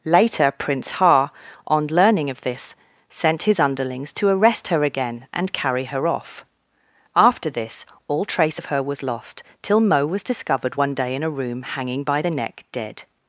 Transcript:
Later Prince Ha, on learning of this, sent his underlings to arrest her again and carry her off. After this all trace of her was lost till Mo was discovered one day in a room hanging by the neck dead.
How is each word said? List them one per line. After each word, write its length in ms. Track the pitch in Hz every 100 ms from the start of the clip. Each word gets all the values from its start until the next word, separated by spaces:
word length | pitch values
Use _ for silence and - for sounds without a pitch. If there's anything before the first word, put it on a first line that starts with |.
Later 440 | 156 175 226 - 139
Prince 420 | - - 135 -
Ha, 380 | - 185 139 139 - - - -
on 180 | 156 151
learning 440 | 160 202 202 143
of 100 | 131
this, 340 | 135 127 - - _ _ _
sent 340 | - 160 160
his 160 | - 196
underlings 520 | 143 135 131 127 143
to 160 | - 202
arrest 400 | 190 214 - -
her 140 | 160
again 440 | 147 139 123 117 -
and 220 | - 185
carry 320 | - 143 127
her 220 | 131 139 160
off. 360 | 127 - - - _ _ _ _ _ _
After 360 | 170 220 - 156
this 340 | 127 110 - - _ -
all 180 | 147
trace 340 | 202 - 160 -
of 100 | -
her 140 | 139
was 220 | 135 143
lost 400 | 131 117 - - - _
till 200 | - 214
Mo 260 | 220 147 147
was 160 | 190
discovered 540 | - 247 - 135 127
one 180 | 135 139
day 220 | 139 127
in 80 | 135
a 80 | 160
room 320 | 139 127 120
hanging 400 | 123 139 127 131
by 180 | 143 143
the 120 | 170
neck 340 | 151 - - _
dead. 320 | 123 110 - - _